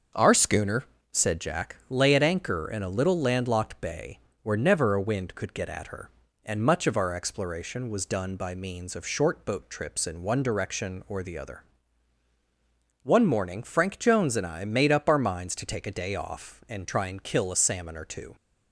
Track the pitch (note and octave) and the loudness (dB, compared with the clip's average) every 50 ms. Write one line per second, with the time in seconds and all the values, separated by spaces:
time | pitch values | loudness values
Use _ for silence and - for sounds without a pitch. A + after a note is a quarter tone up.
0 | _ _ _ - A2+ D#3+ A#3+ - - - - G2+ G#2 G2 G#2 B2+ - _ _ _ | _ _ _ 6 6 8 8 6 4 4 4 2 2 2 -2 -2 -4 _ _ _
1 | _ _ - - - G#2 E2+ F2 - D2+ D2+ D#2+ F#2 - - - - _ C3 B2+ | _ _ 0 2 2 2 2 0 -4 -4 -4 -4 -6 -6 -12 -20 -10 _ 2 4
2 | C3+ C#3 C#3+ C#3 D3 D#3 F#3 F3+ - - G2 E2 D#2 - A2 G#2+ G2 F#2 F#2+ A2 | 6 6 6 6 6 4 2 0 -2 -2 -4 -4 -4 -6 -6 -4 -4 -2 0 2
3 | C#3+ F3+ F#3 E3+ C#3+ B2 B2 B2+ B2 B2 A2+ A2 G#2+ - - - - E2+ D#2+ - | 2 2 2 2 2 2 2 2 2 2 2 0 0 -2 -8 -8 -8 -8 -8 -8
4 | G#1+ - - _ _ _ _ _ _ A2+ G#2+ G#2 A#2+ F3+ G3+ E3 C3+ G#2 G2+ G2+ | -12 -12 -14 _ _ _ _ _ _ -2 0 2 4 4 4 4 4 2 4 2
5 | G2 A2 G#2+ F#2+ F#2 - - - - G2+ _ - F2 E2 E2 D#2+ D#2+ - - - | 0 0 -2 -2 -4 -8 -8 -10 -10 -8 _ -8 -6 -6 -6 -10 -10 -12 -12 -14
6 | - - _ _ _ _ _ _ _ - G#2+ G#2 A2 C#3 E3+ - - D#3+ A2+ A2 | -14 -16 _ _ _ _ _ _ _ -6 -2 0 2 2 2 2 0 0 0 2
7 | F#2+ F2+ F2 F2 - - - - G2 F2 E2 E2+ - - - B2+ B2+ A#2 G#2+ G2+ | 0 0 -2 -4 -6 -6 -6 -4 -6 -4 -4 -6 -8 -8 -8 -8 -6 -6 -6 -6
8 | F#2+ - G#2+ F#2+ F#2 F#2 F#2+ F#2 G2 F2+ F#2 F#2 F#2+ F#2+ F2+ F2 F2+ F2+ - F2+ | -4 -2 -4 -4 -2 -4 -6 -6 -6 -6 -6 -8 -8 -8 -8 -10 -10 -10 -10 -10
9 | - - - - C#3+ E3+ - - _ - G#2 - - _ - - D#2+ D2+ _ - | -8 -6 0 0 0 0 0 -2 _ -6 -6 -6 -8 _ -12 -10 -10 -8 _ -6
10 | - - D#2+ E2+ F2 G2+ A#2+ C#3 C3 B2 A2 G2+ F#2+ - - - G#2+ F#2+ F#2 F#2 | -6 -4 -6 -6 -2 -2 0 0 0 0 0 -2 -2 -4 -4 -6 -6 -6 -8 -10
11 | - - G#2 F#2+ F2 F#2+ E2+ D2+ C2+ C#2+ - - _ _ _ _ _ _ _ _ | -10 -8 -8 -6 -6 -6 -8 -10 -10 -10 -14 -18 _ _ _ _ _ _ _ _
12 | _ _ _ _ _ _ _ _ _ _ _ _ _ _ _ _ _ _ _ _ | _ _ _ _ _ _ _ _ _ _ _ _ _ _ _ _ _ _ _ _
13 | _ B2 E3+ A#3 A#3+ F3+ B2 G#2+ F#2 F2+ F2 G#2 - - - E3 E3+ G3 - - | _ 4 6 6 6 6 4 2 0 -2 -6 -10 -10 -2 0 2 2 2 -2 0
14 | - A#3+ A3+ A3 F#3+ C#3 A2+ A2+ F#2 E2+ D#2+ E2 G2 G#2 A2 B2 C#3+ D3 D3 D3 | 4 4 4 6 4 2 0 0 -2 -4 -6 -6 -6 0 2 4 6 6 4 4
15 | - - D#3 C#3+ B2 G2+ F2+ F2 F2+ F2+ - - - - - F#2+ - G#2+ F#2+ - | 4 4 2 4 2 0 0 -2 -6 -8 -8 -8 -8 -6 -8 -6 -6 -6 -6 -6
16 | F2+ G2 G2+ F2 - E2+ E2 - - - - - - - A2+ G2 F2+ - - A2+ | -4 -4 -4 -4 -4 -6 -10 -12 -12 -18 -20 -20 -12 -10 -10 -8 -8 -2 -2 -2
17 | G2 F#2 F#2+ F#2+ _ - - C3+ G2+ F#2 F2+ - - - G#2+ F2+ F2 E2 E2 D#2+ | -2 -2 -8 -10 _ -2 0 0 0 2 2 2 2 2 0 -4 -6 -10 -10 -12
18 | D#2+ _ - - - - - _ _ _ _ _ _ _ | -12 _ -12 -14 -14 -14 -18 _ _ _ _ _ _ _